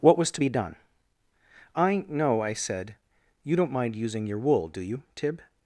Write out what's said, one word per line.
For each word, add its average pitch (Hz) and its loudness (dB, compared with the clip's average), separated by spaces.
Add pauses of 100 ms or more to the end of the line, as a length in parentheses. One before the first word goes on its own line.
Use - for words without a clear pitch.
What 165 8
was 170 0
to - -4
be 139 2
done? 104 -4 (960)
"I 185 2
know," 143 2
I 107 -2
said; 95 -6 (480)
"you 156 0
don't 165 0
mind 120 -2
using 110 -4
your 104 -4
wool, 110 2
do 95 -10
you, 110 -8 (120)
Tib? 156 -6 (240)